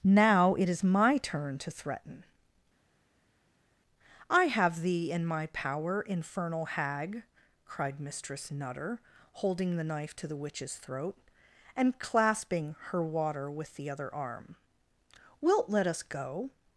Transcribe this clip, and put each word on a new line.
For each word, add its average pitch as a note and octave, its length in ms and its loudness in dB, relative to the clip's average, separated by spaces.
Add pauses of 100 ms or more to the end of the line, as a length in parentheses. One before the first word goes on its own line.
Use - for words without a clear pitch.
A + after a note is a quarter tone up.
"Now G3 520 8
it F#3+ 120 2
is F3 160 -2
my G3+ 340 6
turn C#3+ 420 -6
to - 100 -10
threaten. - 560 -10 (2000)
I F4+ 140 6
have F3+ 360 2
thee E3+ 300 0
in E3 160 0
my D#3+ 200 -2
power, D#3 540 -4
infernal E3 640 -4
hag!" D3+ 580 -4 (440)
cried C#3 340 -6
Mistress - 500 -10
Nutter, C#3+ 480 -6 (340)
holding F3+ 440 -2
the E3 60 -4
knife D3+ 340 -6
to - 100 -10
the D3+ 100 -6
witch's C#3 400 -10
throat, C3+ 400 -8 (600)
and B3+ 220 2
clasping G3+ 760 2 (120)
her F3 160 -2
water D#3 480 -2
with D3+ 260 -10
the C#3+ 140 -8
other C#3 220 -8
arm. C3 440 -10 (840)
"Wilt F#4 280 4
let G3+ 180 2
us E3 160 -2
go?" D3 480 -8 (260)